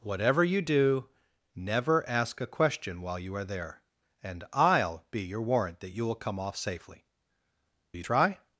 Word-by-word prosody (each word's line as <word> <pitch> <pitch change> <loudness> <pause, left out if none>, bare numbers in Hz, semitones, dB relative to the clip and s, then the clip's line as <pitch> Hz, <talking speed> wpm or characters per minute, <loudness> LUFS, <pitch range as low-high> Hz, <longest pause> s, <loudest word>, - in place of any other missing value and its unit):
Whatever 115 - +3
you 185 +3 +2
do, 135 -5 +3 0.5
never 120 - +1
ask 120 0 -1
a 125 - -3
question 125 - -1
while 90 0 -6
you 95 +2 -9
are 100 0 -5
there 90 -6 -8 0.4
and 90 -2 -10
I'll 85 0 +4
be 115 - -4
your 100 +4 -6
warrant 110 -8 0
that 95 -2 -12
you 115 +5 -4
will 115 0 -2
come 105 -3 -6
off 100 +1 -6
safely. - - -7 0.9
You 85 0 -10
try?" 160 - +3
110 Hz, 165 wpm, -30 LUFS, 95-130 Hz, 0.9 s, I'll